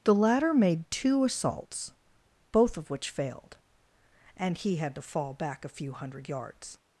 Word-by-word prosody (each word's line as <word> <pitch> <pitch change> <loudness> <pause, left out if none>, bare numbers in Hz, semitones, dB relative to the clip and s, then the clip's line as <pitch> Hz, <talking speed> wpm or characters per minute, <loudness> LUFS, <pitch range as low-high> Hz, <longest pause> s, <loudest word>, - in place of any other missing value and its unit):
The 210 - +7
latter 240 +10 +5
made 175 - +4
two 270 0 +3
assaults, 255 - -2 0.6
both 235 +2 +6
of 160 -3 -10
which 140 -1 -4
failed, 135 -3 -7 0.8
and 185 -2 -2
he 195 -3 -1
had 150 -4 -4
to - - -10
fall 140 -5 -5
back 145 -1 -6
a 145 - -9
few 140 -1 -9
hundred 135 +1 -11
yards. 140 -3 -9
165 Hz, 165 wpm, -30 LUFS, 140-220 Hz, 0.8 s, The